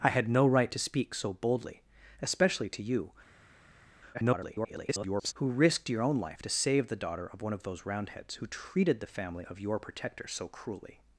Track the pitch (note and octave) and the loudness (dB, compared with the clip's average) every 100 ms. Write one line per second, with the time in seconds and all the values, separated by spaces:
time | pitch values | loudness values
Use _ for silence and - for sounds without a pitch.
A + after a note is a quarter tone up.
0 | C#3 B2+ A2+ B2 C3+ B2+ A#2+ B2 - C#3 | 4 4 4 6 8 6 4 0 -2 -2
1 | A#2+ - G#2+ F#2 A#2 B2 - - _ - | -2 -2 -4 0 2 2 -2 -14 _ -20
2 | - - - - F#3 - G#2 - G#2 B2 | -20 -8 -6 4 4 4 -4 -4 0 0
3 | D#2+ - - - - - - - - - | -2 -12 -20 -20 -20 -20 -20 -20 -20 -20
4 | - - A2+ B2 F2 - A2 - - G#2 | -14 0 2 2 -2 -6 -6 -4 -4 -2
5 | F#2+ G2 - - C3+ B2 D#3+ D#3+ - A2+ | 0 0 -2 -2 -2 4 4 4 -2 2
6 | B2 C#3 E2 - - - C#3 C#3 A#2 G#2 | 2 2 -2 -6 -4 0 2 2 2 -4
7 | F2+ E2+ F2 F#2+ G#2+ G#2 G2 F2+ G2 G#2 | -4 -4 -8 -6 -6 -4 -6 -6 -4 -4
8 | G2+ - - - A2+ - - F#3 F3+ A2+ | -4 -10 -12 -10 -8 -10 -4 2 2 2
9 | - - F#2 F2 F2 F2+ G2+ G#2+ - - | -2 -6 -6 -8 -10 -6 -2 -2 -4 -8
10 | A#2+ - - - F2+ - - F#2+ - - | -8 -8 -10 -8 -10 -10 -10 -10 -12 -20
11 | _ | _